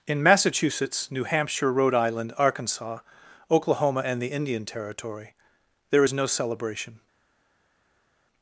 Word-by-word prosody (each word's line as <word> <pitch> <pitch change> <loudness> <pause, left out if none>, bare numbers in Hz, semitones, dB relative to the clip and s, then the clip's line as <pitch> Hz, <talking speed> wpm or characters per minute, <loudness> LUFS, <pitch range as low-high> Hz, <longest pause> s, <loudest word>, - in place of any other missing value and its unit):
In 145 -1 -2
Massachusetts, 170 -9 +3
New 130 -2 -4
Hampshire, 150 -3 0
Rhode 130 0 +2
Island, 115 -1 0
Arkansas, 115 -4 -1 0.5
Oklahoma 145 -4 +2
and 125 -1 -3
the - - -2
Indian 125 -5 -4
Territory 105 0 -10 0.6
there 145 0 +6
is 135 -1 +3
no 135 0 -1
celebration. 115 -2 -4
130 Hz, 115 wpm, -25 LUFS, 115-145 Hz, 0.6 s, there